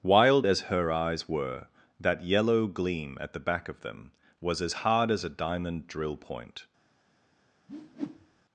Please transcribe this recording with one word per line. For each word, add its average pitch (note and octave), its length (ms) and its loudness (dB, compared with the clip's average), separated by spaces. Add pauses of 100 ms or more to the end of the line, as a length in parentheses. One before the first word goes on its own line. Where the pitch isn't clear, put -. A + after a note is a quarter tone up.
Wild A2+ 440 6
as F#2+ 260 2
her F2 220 2
eyes E2 340 -2
were, C2+ 400 -4 (320)
that F2 240 -2
yellow A2 440 2
gleam E2 520 -4
at C#2+ 140 -10
the - 60 -8
back F2 280 -4
of - 140 -14
them A1 320 -12 (260)
was E2+ 220 -2
as E2+ 260 -4
hard A2+ 240 2
as F#2+ 140 0
a E2+ 40 -6
diamond E2+ 600 -4
drill D#2 260 -4
point. - 520 -14 (1900)